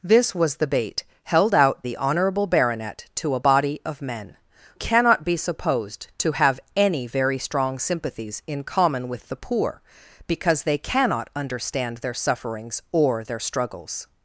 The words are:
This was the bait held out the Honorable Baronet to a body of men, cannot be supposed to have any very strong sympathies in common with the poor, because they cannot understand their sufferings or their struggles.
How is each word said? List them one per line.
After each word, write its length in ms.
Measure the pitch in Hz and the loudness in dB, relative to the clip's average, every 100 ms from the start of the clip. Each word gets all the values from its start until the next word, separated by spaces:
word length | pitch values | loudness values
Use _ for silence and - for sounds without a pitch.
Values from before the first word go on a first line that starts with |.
This 300 | 175 226 240 | 6 4 4
was 220 | 180 160 | 0 0
the 100 | - | 0
bait 380 | 147 135 110 - - _ | 0 0 -2 -8 -12 _
held 280 | - 165 214 | 0 2 4
out 320 | 180 135 - | 6 6 4
the 160 | 123 - | -6 -2
Honorable 500 | 135 160 190 190 196 | -2 2 0 0 2
Baronet 640 | 170 123 113 110 - - - | 2 2 0 -6 -10 -12 -6
to 180 | 156 | -2
a 60 | 131 | 2
body 440 | 139 135 143 151 | 4 4 4 -4
of 160 | - 143 | -8 -6
men, 380 | 135 117 98 - _ _ - | -6 -6 -10 -16 _ _ -20
cannot 500 | _ - 233 240 - | _ 2 4 6 4
be 140 | 156 175 | 2 -2
supposed 720 | - 170 175 131 101 - - - | -2 -4 0 0 -2 -12 -18 -4
to 160 | 165 | -2
have 260 | 147 147 131 _ | 4 2 2 _
any 320 | - 202 156 120 | 0 2 0 -2
very 300 | 135 131 135 | 0 0 0
strong 420 | - 143 135 131 | -4 -2 -2 -4
sympathies 640 | - 170 143 - 110 - - | -4 -4 -4 -8 -10 -10 -8
in 160 | 143 | -8
common 440 | 139 - 175 131 123 | -4 2 2 2 -6
with 220 | 123 _ | -8 _
the 80 | 131 | -10
poor, 460 | - 240 139 - _ - - _ - | -4 -2 -2 -4 _ -20 -20 _ -6
because 360 | 165 180 156 | -2 0 0
they 160 | - 147 | 0 -2
cannot 500 | - 254 254 123 113 | -2 0 0 0 -4
understand 640 | 147 139 123 - 139 120 117 | -8 -6 -6 -6 -4 -4 -6
their 160 | 131 | -8
sufferings 680 | 117 - 123 117 110 117 - _ | -4 -4 -2 -4 -8 -8 -12 _
or 320 | 170 143 113 | 2 2 0
their 160 | 110 117 | -4 -8
struggles. 680 | - 139 123 90 78 - - _ | -4 -4 -4 -6 -12 -12 -12 _